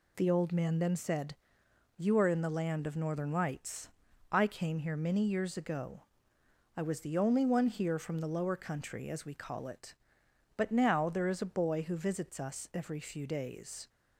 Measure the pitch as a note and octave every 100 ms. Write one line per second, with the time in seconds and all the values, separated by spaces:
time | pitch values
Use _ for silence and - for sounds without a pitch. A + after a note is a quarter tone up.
0 | _ - F3+ F3 F3 F3 E3 D#3+ F3 F3
1 | - D#3+ C#3+ - _ _ _ _ _ -
2 | F3+ A3 F#3 E3 E3 D#3+ E3 D#3 D3+ D3+
3 | D#3 D3+ D3 E3 F3 - - - - _
4 | _ - - F#3 G#3 - E3 D#3+ D#3 D3+
5 | D#3+ F#3+ G#3+ F#3+ F#3 F3 D#3+ D3+ B2+ -
6 | _ _ _ _ _ _ _ - D#3+ D#3
7 | D3 E3 G#3+ B3 C4 B3 B3 G#3+ F3+ D#3+
8 | - E3 D#3+ E3 F3+ F3+ - D3+ - A2+
9 | C3+ D#3 D3 C#3+ - B2 C3 - - -
10 | _ _ _ _ _ - G#3+ A3+ B3 D#3+
11 | D#3+ F3+ F3+ F#3 F#3+ F#3 E3 D#3+ D#3+ E3+
12 | F#3+ F#3 E3 - C3+ - - F3 D#3+ D3+
13 | - D#3 C#3 D#3 B2+ A#2+ - - - _
14 | _